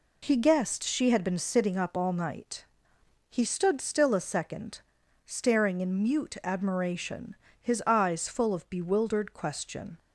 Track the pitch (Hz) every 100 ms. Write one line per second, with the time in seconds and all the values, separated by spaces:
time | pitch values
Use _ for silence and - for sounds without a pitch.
0 | _ _ - 269 302 311 196 - - -
1 | 254 233 180 180 - 240 208 185 180 185
2 | 185 175 165 - - - - _ _ _
3 | _ _ _ - 233 - 392 269 - -
4 | 294 196 - 185 - - - - _ _
5 | _ _ - - 254 226 208 180 185 190
6 | 220 302 - - - 185 196 185 180 175
7 | - - - - _ _ - 233 - 226
8 | 190 165 - - 226 185 - 180 170 202
9 | 220 214 208 - 156 - - - - 165
10 | _